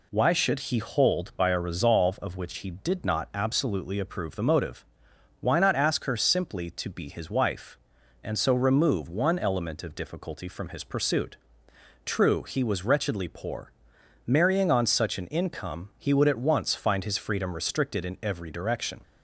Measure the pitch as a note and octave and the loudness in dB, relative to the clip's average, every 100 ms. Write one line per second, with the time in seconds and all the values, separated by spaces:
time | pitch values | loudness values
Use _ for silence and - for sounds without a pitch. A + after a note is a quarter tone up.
0 | _ G#2 C3 F3 - C3 - A#2+ - - | _ 2 2 2 0 -2 0 -2 0 4
1 | B2+ D#2+ F2 - F#2 F2+ F2 F2 A#2 G#2+ | 4 4 -4 0 2 2 0 2 4 6
2 | F2+ F#2+ G2 F#2 F2+ - G2 F2 - F#3 | 4 0 -8 -6 -8 -6 -8 -6 -4 -2
3 | F#2+ D#2+ C#2+ G2+ A2 - B2+ G2 E2 G2+ | 0 -2 -2 -4 -2 -2 -2 -4 -2 -4
4 | F#2 - D#2+ - A#2 D#3 D2+ B1 _ _ | -4 -6 -6 -2 2 2 0 -6 _ _
5 | _ _ _ _ A#2+ D3+ G3 B2+ D3+ D3+ | _ _ _ _ 0 2 2 2 0 0
6 | - A#2 - - F#3 F#2+ E2+ - G#2 F2 | -4 -2 0 0 -2 -4 -6 -6 -8 -8
7 | C#2+ - E2 A2+ A2+ C#2 - - _ _ | -8 -8 -4 0 0 -2 -12 -20 _ _
8 | _ _ - A2 - B2+ C3 C3+ E3 F#2 | _ _ -6 -2 2 4 4 4 4 2
9 | D2+ F2+ C#3+ F3 G#2 F#2+ E2 D#2 E2+ D2+ | -2 -2 0 2 0 0 -2 -6 -8 -8
10 | D#2+ E2 - D#2 F2+ - F2 D#2 - A#2+ | -8 -8 -10 -8 -10 -8 -8 -8 -8 -4
11 | - D#3+ C#2+ - _ _ _ - - _ | 0 -2 -2 -10 _ _ _ -20 -20 _
12 | - - F3 F2 - C#3 A#2+ F#2+ G2 C#3+ | -8 4 4 4 0 -2 0 0 2 2
13 | - G#2+ F2+ - F2+ A#1+ G1+ _ _ _ | 2 -2 -4 -6 -8 -8 -10 _ _ _
14 | _ _ - C#3 F3+ F#3+ F#3+ B2 A#2 - | _ _ 0 4 4 4 4 4 2 2
15 | A2 - F#2 D#3+ F#3 - F#2 D#2 G2 _ | 0 0 -4 -2 -2 -4 -6 -6 -10 _
16 | - C#3 D3 B2 C3 C#3 F2 - A2 G2 | 0 4 4 2 2 0 0 -2 0 0
17 | G#2 G2+ - G2+ F2+ E2+ - - C#3 G2 | -2 -6 -2 -2 -2 -4 -4 -2 -2 -2
18 | F2+ F#2 G#2+ F2 E2 E2+ G2 A#2 - - | -4 -4 -4 -4 -6 -6 -4 -4 -6 -10
19 | - _ | -20 _